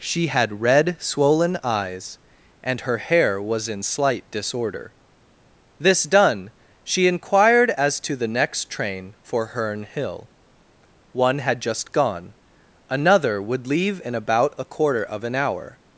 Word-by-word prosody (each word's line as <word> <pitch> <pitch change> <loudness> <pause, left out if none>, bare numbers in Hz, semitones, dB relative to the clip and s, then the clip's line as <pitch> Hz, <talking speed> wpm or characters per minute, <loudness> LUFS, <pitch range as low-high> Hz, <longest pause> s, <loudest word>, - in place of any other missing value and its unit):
She 170 -1 -1
had 120 -7 0
red, 145 +9 +4
swollen 155 +5 +2
eyes, 100 -6 -4 0.5
and 130 -1 -3
her 125 -3 -2
hair 110 -5 +2
was 110 +2 -4
in 100 -3 -7
slight 135 +3 -1
disorder. 110 0 -6 0.8
This 185 +3 +5
done, 150 - +3 0.3
she 185 -1 +3
inquired 205 +7 +5
as 145 +1 0
to 150 - -4
the 120 -3 -3
next 115 +3 -1
train 95 0 -7
for 115 - -4
Herne 110 -2 -5
Hill. 105 - -8 0.8
One 130 +2 +1
had 130 -3 -2
just 115 -1 -4
gone; - - -1 0.6
another 145 - +3
would 125 +3 -5
leave 180 +6 -1
in 120 0 -6
about 115 +4 +1
a 130 - -6
quarter 150 +2 -1
of 105 +1 -8
an 120 +2 -5
hour. 135 -2 -4
125 Hz, 145 wpm, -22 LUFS, 110-155 Hz, 0.8 s, This